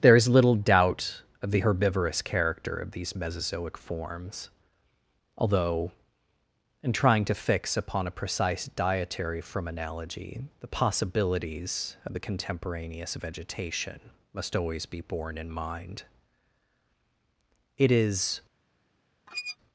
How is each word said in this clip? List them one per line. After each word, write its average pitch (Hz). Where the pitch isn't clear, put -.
There 120
is 117
little 123
doubt 92
of 101
the 104
herbivorous 92
character 85
of 87
these 87
Mesozoic 85
forms, 85
although 87
in 127
trying 110
to 104
fix -
upon 98
a 85
precise -
dietary 90
from 85
analogy 82
the -
possibilities 90
of -
the -
contemporaneous 85
vegetation -
must -
always 82
be 85
borne 80
in 80
mind. 82
It 131
is 110